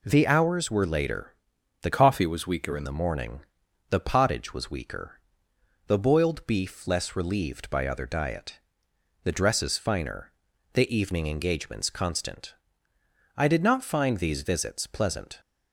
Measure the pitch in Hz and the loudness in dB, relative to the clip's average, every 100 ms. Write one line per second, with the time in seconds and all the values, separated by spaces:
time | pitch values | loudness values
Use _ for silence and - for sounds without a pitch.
0 | 104 143 151 151 165 175 - 107 92 78 | 4 4 6 4 4 0 0 0 2 0
1 | 71 50 - _ _ _ _ _ 87 - | 0 -4 -10 _ _ _ _ _ -4 6
2 | 135 - 85 82 - 85 - 73 71 71 | 6 6 0 0 -2 -4 -2 -6 -4 -2
3 | 87 76 57 67 - _ _ _ _ 92 | -2 -2 -6 -10 -18 _ _ _ _ -2
4 | - 127 135 67 - - 60 67 58 50 | 2 2 2 0 -6 -10 -8 -10 -10 -12
5 | 50 - _ _ _ _ _ _ _ 104 | -12 -18 _ _ _ _ _ _ _ 2
6 | 120 151 165 156 - 107 92 - - 90 | 6 6 4 0 -2 -2 -2 -8 -2 -2
7 | - 95 87 101 73 - - 69 67 65 | 0 -4 -2 -2 -2 -6 -4 -4 -2 -6
8 | 65 82 71 53 - - _ _ _ _ | -6 -4 -4 -6 -14 -20 _ _ _ _
9 | _ _ 90 78 98 - 69 - - 98 | _ _ -6 2 2 2 -2 -2 -2 -2
10 | 69 50 - _ _ _ _ - 123 117 | -2 -8 -14 _ _ _ _ 0 2 0
11 | 95 87 78 76 87 80 - 53 - - | 0 -2 -2 -2 -2 -2 -4 -8 -8 -4
12 | 90 78 - - - _ _ _ _ _ | -4 -4 -8 -12 -18 _ _ _ _ _
13 | _ _ _ - 143 165 196 262 - 156 | _ _ _ 0 2 4 4 2 0 0
14 | 135 110 82 71 73 87 55 - - - | 2 2 0 -2 -2 -2 -2 -8 -10 -2
15 | 104 78 50 - _ _ _ | -2 -2 -10 -20 _ _ _